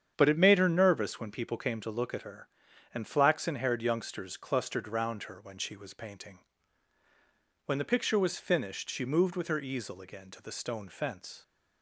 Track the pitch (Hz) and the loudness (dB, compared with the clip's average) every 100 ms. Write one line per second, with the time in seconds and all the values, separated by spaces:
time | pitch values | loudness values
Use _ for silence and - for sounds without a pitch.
0 | _ - 143 156 190 190 185 170 190 139 | _ 4 4 8 8 8 6 6 6 4
1 | 104 - 107 113 113 113 127 113 113 110 | 0 -4 -8 -6 -4 -2 -2 -4 -4 -4
2 | 120 107 107 104 - _ _ - _ 123 | -2 -4 -8 -16 -20 _ _ -20 _ -8
3 | 110 151 143 151 - 135 131 120 117 117 | -2 4 4 4 -2 -2 0 0 0 0
4 | - - 92 - - 135 - 127 107 113 | -4 -10 -10 -12 -2 -2 0 -6 -4 -2
5 | 113 107 - 95 98 95 - 98 101 - | -2 -4 -10 -12 -14 -10 -10 -10 -14 -12
6 | 110 101 101 92 _ _ _ _ _ _ | -12 -12 -16 -18 _ _ _ _ _ _
7 | _ _ _ _ _ _ - 139 139 240 | _ _ _ _ _ _ -4 -2 0 0
8 | - 214 185 - - 170 101 95 - - | 2 2 2 -2 2 2 2 -8 -8 -6
9 | 127 156 185 175 165 151 135 131 107 92 | 0 2 2 0 -4 -4 -2 -6 -6 -12
10 | 92 98 95 - 123 - - 113 98 - | -12 -14 -14 -14 -12 -8 -6 -6 -8 -6
11 | 143 92 - - _ _ _ _ | -6 -6 -14 -18 _ _ _ _